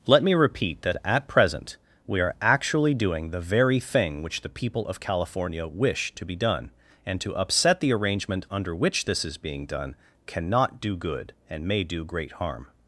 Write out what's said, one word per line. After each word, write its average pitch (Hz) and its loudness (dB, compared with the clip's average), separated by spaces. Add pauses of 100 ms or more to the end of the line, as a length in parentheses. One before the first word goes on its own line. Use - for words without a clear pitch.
Let 135 8
me 185 4
repeat 123 2
that 90 -2
at 120 0
present 85 2 (300)
we 98 0
are 87 2
actually 147 4
doing 85 0
the 87 -4
very 123 4
thing 78 0
which - -6
the - -8
people - -4
of - -6
California 87 -2
wish 98 -2
to - -10
be 87 -8
done, 92 -2 (340)
and 92 -4
to - -6
upset - 2
the 139 2
arrangement 101 0
under 98 -2
which 123 0
this - -2
is 76 -8
being 71 -8
done 69 -6 (320)
cannot 98 0
do 104 -2
good 80 -6 (160)
and 80 -6
may 101 2
do 82 -4
great 80 -4
harm. 65 -6 (220)